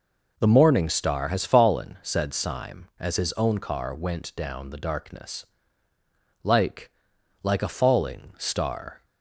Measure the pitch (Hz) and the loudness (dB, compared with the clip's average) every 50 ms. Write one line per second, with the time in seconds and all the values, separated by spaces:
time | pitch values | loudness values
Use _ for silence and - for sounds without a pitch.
0 | _ _ _ _ _ _ _ _ 117 107 110 131 151 160 139 98 82 80 - - | _ _ _ _ _ _ _ _ 4 6 8 8 8 8 6 4 2 0 -2 -2
1 | - 82 71 69 69 73 90 95 - - - 123 117 110 85 62 50 - - - | -2 -2 -2 -2 -2 -2 -2 -4 0 4 6 6 6 6 4 0 -4 -10 -16 -16
2 | - - - 95 76 71 - - - 82 69 - 50 - 92 - 85 _ _ _ | -12 -4 -2 -2 -2 -2 -6 -6 -6 -6 -6 -6 -10 -12 -14 -16 -20 _ _ _
3 | - 87 87 - 90 82 - - 117 113 107 101 - - 78 67 64 65 69 78 | -6 -4 -2 -2 -4 -4 -2 0 0 0 0 -2 -4 -6 -6 -6 -4 -6 -8 -6
4 | 82 87 85 80 67 - _ - 80 69 67 64 69 67 69 71 76 82 78 73 | -4 -4 -4 -6 -8 -10 _ -8 -8 -6 -8 -8 -10 -10 -10 -8 -6 -6 -6 -6
5 | _ - - - - - - - - _ _ _ _ _ _ _ _ _ _ _ | _ -12 -16 -16 -14 -14 -14 -14 -16 _ _ _ _ _ _ _ _ _ _ _
6 | _ _ _ _ _ _ _ _ - 101 113 117 98 - - - - _ _ _ | _ _ _ _ _ _ _ _ 0 2 2 2 2 0 -4 -12 -20 _ _ _
7 | _ _ _ _ _ _ _ _ - 98 101 98 104 - - - 127 127 131 104 | _ _ _ _ _ _ _ _ -2 -2 0 0 -2 -6 -2 2 2 4 4 2
8 | 76 67 62 50 53 - - _ - - - - 80 67 58 57 - - - - | 0 -2 -8 -12 -16 -20 -16 _ -8 -6 -4 -2 -2 -2 -4 -8 -12 -14 -16 -18
9 | _ _ _ _ | _ _ _ _